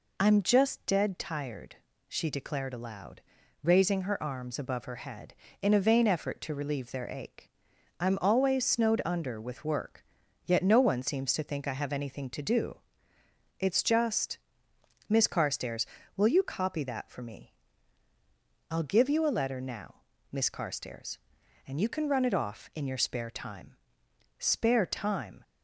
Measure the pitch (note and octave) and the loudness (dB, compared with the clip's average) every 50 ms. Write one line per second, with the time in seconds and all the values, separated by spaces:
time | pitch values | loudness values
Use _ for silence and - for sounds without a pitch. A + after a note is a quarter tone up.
0 | _ _ _ _ G3 G#3 G#3 G#3 F#3 - A#3+ B3+ C#4 C4+ - _ _ - G3 G3 | _ _ _ _ 4 6 6 6 4 6 6 6 6 4 0 _ _ 0 2 2
1 | G#3 G#3 F#3 - - - E3+ D3 C#3+ B2+ G#2+ F2 C2 - - - _ _ _ _ | 2 0 -2 -6 -8 -6 -6 -6 -6 -6 -8 -10 -12 -16 -18 -20 _ _ _ _
2 | _ _ - - - D#3 C3 C#3 - - D3+ C#3 C3+ C3 B2+ A#2 A#2+ A#2 A2 G2+ | _ _ -6 -4 -4 -2 -4 -4 -6 -4 -4 -4 -4 -4 -6 -6 -8 -8 -10 -10
3 | F#2 B1+ - - _ _ _ _ _ _ _ _ - D#3 F3 F#3+ F#3+ F#3 G3+ F#3+ | -12 -14 -14 -18 _ _ _ _ _ _ _ _ 4 6 6 6 6 4 0 -2
4 | F3+ G3 G#3 - - D3 C3+ B2+ B2+ B2 A#2+ - C3+ B2 B2+ A#2+ - B2 B2 - | 0 -4 -4 -4 -4 -6 -6 -6 -8 -8 -6 -6 -4 -4 -4 -4 -4 -8 -10 -10
5 | - C3+ A2+ G#2 F2 - - _ - - - _ - G#3 G#3 G3+ F#3 A3 A3+ A#3+ | -10 -10 -10 -10 -12 -16 -18 _ -20 -20 -12 _ 2 4 4 4 6 4 4 6
6 | A#3 A3 F3+ D#3+ - C3+ - - - - D3+ C#3 C#3+ C#3+ D3+ C#3 B2 - - B2+ | 4 4 2 0 -2 -6 -6 -6 -6 -6 -4 -4 -2 -2 -2 -4 -4 -6 -8 -8
7 | B2 - - C#3 - - _ - - _ _ _ _ _ _ _ _ _ _ _ | -6 -6 -8 -8 -10 -12 _ -20 -20 _ _ _ _ _ _ _ _ _ _ _
8 | F3 F#3 F#3+ - - G3 A3 B3+ C4+ C4+ C4+ C4 B3 - - - A3+ A3 A3 A3 | 0 0 2 2 2 4 4 4 4 2 2 0 0 0 0 2 4 4 4 2
9 | - E3 F3+ F3 D#3+ B2+ A2+ A2 A2 B2 B2 - - D3+ D#3 B2+ - - _ - | 2 0 -2 -2 -2 -4 -6 -6 -6 -8 -8 -6 -2 0 0 0 -2 -6 _ -20
10 | _ _ _ _ _ _ _ _ _ - F3+ - F3 F#3+ G#3+ B3 C4+ G#3 C3 B2 | _ _ _ _ _ _ _ _ _ 2 2 4 6 6 6 6 6 4 2 0
11 | C3 - - C3+ C3+ - - - D3 - C#3+ C#3+ C#3 C#3+ C3 C3+ D3 C3 C#3+ C#3 | -2 -4 -4 -4 -2 -2 -2 -4 -4 -4 -6 -4 -4 -4 -4 -2 -2 -2 -2 -4
12 | C#3+ C3+ - D3 C#3 B2+ - - C#3+ D#3 A#3 A#3 B2+ C#2+ - - _ _ _ _ | -4 -4 -6 -6 -6 -6 -6 -6 -2 0 0 0 0 -2 -6 -12 _ _ _ _
13 | _ _ _ _ _ _ _ _ _ _ _ _ F#3+ F#3+ - - - - A3+ A3+ | _ _ _ _ _ _ _ _ _ _ _ _ -2 0 0 0 0 2 2 2
14 | A#3 A3+ - - - - - - _ _ _ _ _ _ _ _ _ _ _ _ | 2 0 -2 -4 -4 -4 -8 -14 _ _ _ _ _ _ _ _ _ _ _ _
15 | _ _ G#3 A3+ G#3+ - - F#3 D#3 C#3+ - - - A#2 A2+ A2+ - - - - | _ _ 4 4 4 4 2 0 0 0 0 -4 -4 -6 -4 -4 -6 -8 -8 -20
16 | - _ _ - G3+ A3+ C#4 F#4 F#4+ - - - F#3 F#3+ - E3 C#3 B2 A#2 G#2 | -20 _ _ 2 2 4 4 4 2 2 -2 -2 -2 -2 -2 -4 -4 -4 -6 -8
17 | - _ - - B2 A#2 G#2+ - - _ _ _ _ _ _ _ _ _ _ _ | -8 _ -12 -10 -10 -10 -10 -14 -18 _ _ _ _ _ _ _ _ _ _ _
18 | _ _ _ _ _ _ _ _ _ _ _ _ _ _ D#3+ E3 D#3+ C3+ - G#3+ | _ _ _ _ _ _ _ _ _ _ _ _ _ _ -4 -4 -4 2 2 2
19 | B3+ C4 D4 D#4+ D#4+ D4+ B3+ E3 C3+ C3+ C3+ B2+ C3 C3 A#2+ G#2+ F2 - - _ | 4 4 2 2 2 2 2 0 0 -2 -2 -6 -6 -6 -8 -8 -10 -14 -18 _
20 | _ _ _ _ _ _ - C#3 C3 - - - A#2 G2 - - - - - - | _ _ _ _ _ _ -6 -4 -4 -4 -4 -6 -8 -8 -8 -10 -10 -12 -14 -12
21 | - - - _ _ _ _ _ _ _ _ _ _ - C3+ D3 F#3+ A#3 - D#4 | -12 -14 -14 _ _ _ _ _ _ _ _ _ _ -8 -2 -2 -2 -2 -2 -2
22 | D#4 C#4+ C#4+ C4+ B3+ B3 G#3 D#3 A#2 G#2 G#2+ - - - _ D#3+ C#3+ C3+ C3 B2+ | 0 0 2 2 2 2 2 0 0 -2 -6 -10 -18 -12 _ -6 -4 -4 -2 -4
23 | - - - A#2+ A#2 A#2 _ - - A2+ G2+ F#2 - - - _ _ _ _ _ | -4 -4 -4 -6 -6 -6 _ -10 -10 -10 -10 -12 -14 -18 -20 _ _ _ _ _
24 | _ _ _ _ _ _ _ _ - - - - - A3+ B3 A#3+ F3+ - - - | _ _ _ _ _ _ _ _ -4 -4 -2 0 2 2 4 2 2 0 -4 -4
25 | - G#3 G3+ D#3+ A2+ F#2 - - - _ _ _ | -2 -2 -2 -2 -6 -8 -14 -18 -20 _ _ _